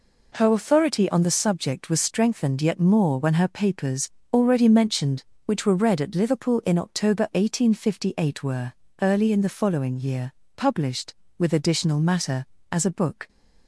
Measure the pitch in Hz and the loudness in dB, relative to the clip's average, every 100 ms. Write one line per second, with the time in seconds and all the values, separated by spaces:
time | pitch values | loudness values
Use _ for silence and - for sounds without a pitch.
0 | _ _ _ - 220 220 - 302 320 - | _ _ _ 0 2 2 2 2 2 0
1 | 190 175 175 - 220 185 147 131 - 160 | 2 2 2 0 -2 -2 -4 -6 -4 -4
2 | - - 226 214 143 135 156 170 175 214 | -2 0 0 0 -2 0 -2 2 2 4
3 | 180 131 151 160 180 - 202 185 139 131 | 2 0 0 2 0 0 -2 -2 -4 -4
4 | - - _ 240 247 247 233 220 220 - | -8 -12 _ 2 2 4 6 6 4 -2
5 | 143 135 - - - 208 214 185 226 170 | -2 -4 -8 -12 -6 -2 0 2 2 0
6 | 143 175 226 262 - 233 - 170 - - | -2 -2 -2 -2 -2 -2 0 -2 -2 -2
7 | 208 202 214 180 214 - 240 208 220 190 | -2 0 -2 0 -2 0 0 2 -2 -2
8 | 196 - 156 - 139 127 123 _ - _ | -6 -2 -4 -2 -6 -6 -8 _ -20 _
9 | 190 202 220 202 196 - 208 160 131 127 | 0 2 2 0 -2 -2 -2 0 -4 -4
10 | 135 131 127 _ - - 269 214 139 127 | -4 -4 -8 _ -20 -4 -2 0 -4 -6
11 | - _ - _ 170 160 170 160 160 147 | -12 _ -20 _ -2 0 0 0 0 0
12 | 160 180 160 131 135 - - 175 185 180 | 0 0 -2 -6 -8 -18 -6 -2 -2 -2
13 | 156 - - _ _ _ | -4 -4 -18 _ _ _